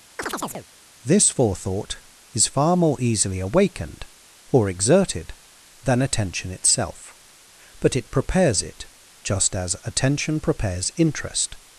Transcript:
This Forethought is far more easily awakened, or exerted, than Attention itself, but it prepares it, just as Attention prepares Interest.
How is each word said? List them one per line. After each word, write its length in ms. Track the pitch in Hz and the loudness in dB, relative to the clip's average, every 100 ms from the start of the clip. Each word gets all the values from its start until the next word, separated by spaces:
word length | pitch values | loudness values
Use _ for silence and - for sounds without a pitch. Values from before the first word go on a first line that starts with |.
| - - - - - - - - - - | -18 -12 -8 -6 -6 -10 -14 -20 -20 -14
This 260 | 117 196 - | 2 4 4
Forethought 720 | - 117 90 101 95 120 - - - - | 2 0 0 -4 -6 -6 -12 -14 -20 -10
is 140 | 113 - | 0 0
far 280 | 131 151 | 2 2
more 240 | 180 165 123 | 4 2 2
easily 400 | 123 107 101 92 | 0 0 -2 -2
awakened, 680 | 92 156 202 - 73 - - - - - - | 0 2 2 0 -12 -10 -18 -18 -20 -20 0
or 160 | 139 101 | 2 2
exerted, 680 | 90 101 180 185 87 80 - - - - - | 0 4 4 4 -4 -10 -16 -20 -20 -20 -8
than 180 | - 123 | 0 0
Attention 480 | 135 - 98 - 92 | 2 -2 -2 -6 -10
itself, 640 | 92 - - 85 - - - - - - - - - | -2 0 0 -2 -8 -20 -20 -20 -20 -20 -20 -20 -2
but 160 | - | 0
it 160 | 131 - | 0 -2
prepares 520 | 143 - 185 175 95 | -2 0 2 4 2
it, 240 | 80 - - - - - | -4 -14 -20 -20 -20 -16
just 320 | - 98 - | -4 0 0
as 220 | 101 90 - | -2 -4 -6
Attention 560 | - - 131 143 - 156 | -6 -2 0 0 -2 -2
prepares 540 | - 147 104 90 - - | -2 -2 -2 -2 -6 0
Interest. 600 | 165 127 - - - - - | 0 0 -6 -6 -6 -8 -20